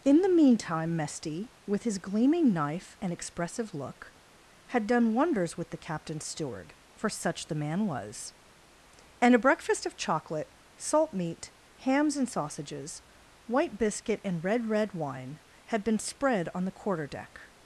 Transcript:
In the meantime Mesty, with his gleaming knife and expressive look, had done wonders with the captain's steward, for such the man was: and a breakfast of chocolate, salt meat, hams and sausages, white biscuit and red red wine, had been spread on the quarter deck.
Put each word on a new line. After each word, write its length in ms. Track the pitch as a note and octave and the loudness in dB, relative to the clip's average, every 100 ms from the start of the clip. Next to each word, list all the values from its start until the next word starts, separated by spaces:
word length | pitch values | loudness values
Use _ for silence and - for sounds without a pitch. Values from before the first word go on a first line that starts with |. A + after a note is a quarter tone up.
In 180 | C#4 D4 | 8 6
the 80 | G4 | 8
meantime 640 | F4 C#4+ A3+ - D#3+ E3 | 8 8 6 2 -4 -2
Mesty, 560 | E3+ D3 - E3 D#3 A3+ - - | -2 -2 -6 -8 -8 -10 -12 -4
with 160 | G3+ | -2
his 160 | A#3 F#3+ | -2 -4
gleaming 520 | F#3+ G#3 C4 F4 C#4+ | -4 2 4 4 4
knife 460 | E3+ C#3+ E3+ - - | 2 -2 -4 -10 -8
and 100 | F3+ | -6
expressive 640 | E3+ - - E3+ - A3 | -6 -8 -6 -6 -6 -8
look, 380 | D3 A#2 - - - - - - - - | -8 -10 -12 -20 -20 -20 -20 -20 -20 -4
had 200 | B3 G#3 | -2 2
done 260 | A#3+ A#3 | 2 4
wonders 440 | A3 E4+ A#3 E3+ - | 2 2 2 -2 -4
with 120 | E3 | -8
the 80 | E3 | -10
captain's 480 | - D3+ - D#3 | -8 -8 -6 -10
steward, 480 | - - D3 G2+ A#2 - - - | -8 -8 -8 -8 -14 -20 -20 -6
for 100 | G#3+ | -6
such 380 | - F#3+ - | -2 -4 -4
the 100 | - | -6
man 300 | D#3 D3 E3+ | -4 -2 -2
was: 480 | G#3+ B2+ G2 - - - - - - - - - - - | -2 -4 -8 -12 -16 -18 -20 -20 -20 -20 -20 -20 -20 4
and 140 | A#3+ | 6
a 100 | B3 | 8
breakfast 400 | C4 D#4+ - G#4+ | 6 2 0 -2
of 100 | F4+ | -2
chocolate, 560 | - - D#3+ - D#3 - - - | -6 -2 -2 -2 -6 -6 -14 -20
salt 380 | - - D4+ D#4 | -12 2 2 2
meat, 380 | F#3+ E3+ E3 - - - | 0 -4 -6 -14 -20 -20
hams 420 | - C4 C4+ D4+ C#4+ | -6 0 2 2 0
and 100 | B3 | -2
sausages, 760 | F#3 D3 - D3 D3 C#3+ - - - - - | -2 -4 -8 -10 -10 -10 -14 -18 -20 -20 -20
white 320 | - B3 E4 G#3 | -2 0 0 0
biscuit 420 | G#3+ - - G3+ | -2 -2 -4 -4
and 200 | G3 F3 | -2 -4
red 280 | F3+ A#3+ A3+ | 0 -2 0
red 240 | G#3+ G#3+ | 0 -2
wine, 440 | E3+ D3 C3 B2+ D3+ - - | -4 -8 -8 -12 -14 -18 -20
had 180 | - A3+ | -4 -2
been 160 | G#3+ A3 | 0 -2
spread 500 | - - C4+ G#3+ E3+ | -2 -2 0 0 -2
on 100 | F3+ | -4
the 60 | F#3 | -6
quarter 340 | - G#3+ E3+ | -4 -4 -4
deck. 340 | C#3+ - - - - - | -4 -10 -14 -20 -20 -20